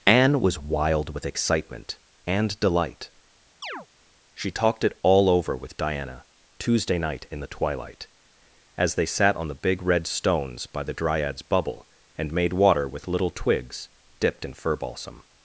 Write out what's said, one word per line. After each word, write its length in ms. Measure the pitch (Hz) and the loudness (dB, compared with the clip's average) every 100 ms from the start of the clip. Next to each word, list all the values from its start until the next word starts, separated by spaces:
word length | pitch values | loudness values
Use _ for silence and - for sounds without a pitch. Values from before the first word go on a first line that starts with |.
| - | 6
Anne 340 | 117 131 143 | 6 6 4
was 200 | 98 87 | 2 0
wild 520 | 73 76 78 78 76 | -4 0 2 2 0
with 140 | 71 71 | -6 -6
excitement 720 | - - 82 - 58 53 - _ _ | -4 0 0 -2 -16 -14 -16 _ _
and 340 | - 98 107 - | -4 0 0 0
delight. 520 | 101 87 76 - - _ _ _ _ _ - 370 - _ _ _ _ | 2 2 -2 -6 -18 _ _ _ _ _ -14 -14 -16 _ _ _ _
She 160 | - 98 | -8 -8
talked 320 | - 110 - | 0 0 2
it 140 | 110 - | -2 2
all 280 | 92 95 95 | 4 6 6
over 260 | 90 82 | 4 2
with 220 | 67 67 - | -6 -6 -4
Diana 480 | 76 71 67 62 - _ _ _ | -4 -4 -8 -12 -20 _ _ _
Tuesday 400 | - 117 - 87 | 0 0 2 0
night 260 | 80 69 - | 0 -6 -8
in 80 | 76 | -10
the 80 | 71 | -10
twilight, 600 | - 76 67 58 - - _ _ _ _ _ _ - | -4 -2 -2 -8 -14 -20 _ _ _ _ _ _ -2
as 180 | 90 | 0
they 100 | - | 0
sat 320 | 82 - 101 101 | -2 2 2 2
on 100 | 82 | -4
the 80 | |
big 260 | 71 92 92 | -2 -2 0
red 260 | 90 87 80 | 2 0 0
stones 600 | - 98 82 67 62 - | -2 0 0 -2 -10 -8
by 160 | 73 | -6
the 100 | 73 | -6
Dryad's 480 | 71 82 78 73 71 | -2 -2 0 -2 -6
Bubble 460 | - 95 76 60 - _ _ - | 0 0 0 -8 -16 _ _ -8
and 160 | 78 | -4
made 200 | 82 87 | 0 0
water 340 | 90 98 76 69 | 4 6 6 0
with 200 | 69 - | -6 -4
little 240 | 87 90 | -2 -2
twigs 580 | - - 82 62 - - _ _ _ | -2 0 0 -2 -16 -16 _ _ _
dipped 260 | 95 - | -2 -2
in 80 | 71 | -12
fir 220 | - 82 | -6 -4
balsam. 480 | 76 65 58 - 60 _ _ | -2 -4 -8 -14 -16 _ _